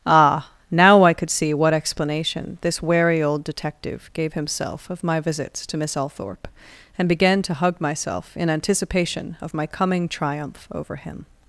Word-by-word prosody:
Ah, 155 Hz, -2 st, +6 dB, 0.2 s
now 190 Hz, +3 st, +9 dB
I 175 Hz, -1 st, +8 dB
could 165 Hz, 0 st, -7 dB
see 155 Hz, -2 st, +1 dB
what 160 Hz, +2 st, +3 dB
explanation 155 Hz, +1 st, -3 dB
this 170 Hz, -1 st, -2 dB
wary 170 Hz, 0 st, +3 dB
old 145 Hz, 0 st, -1 dB
detective 150 Hz, -1 st, -9 dB
gave 160 Hz, -1 st, -4 dB
himself 155 Hz, 0 st, -6 dB
of 180 Hz, 0 st, -10 dB
my 165 Hz, -2 st, 0 dB
visits 155 Hz, -3 st, -5 dB
to 160 Hz, -, -6 dB
Miss 155 Hz, 0 st, -4 dB
Althorpe, 135 Hz, -9 st, -7 dB, 0.5 s
and 180 Hz, -, 0 dB
began 185 Hz, +3 st, +4 dB
to 180 Hz, -, -3 dB
hug 180 Hz, +2 st, -1 dB
myself 150 Hz, -2 st, -5 dB
in 170 Hz, -2 st, -1 dB
anticipation 180 Hz, +1 st, -1 dB
of 160 Hz, +3 st, -11 dB
my 150 Hz, -1 st, -3 dB
coming 180 Hz, +1 st, -1 dB
triumph 145 Hz, -2 st, -6 dB
over -, -, -9 dB
him. -, -, -14 dB
160 Hz, 165 wpm, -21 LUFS, 150-175 Hz, 0.5 s, now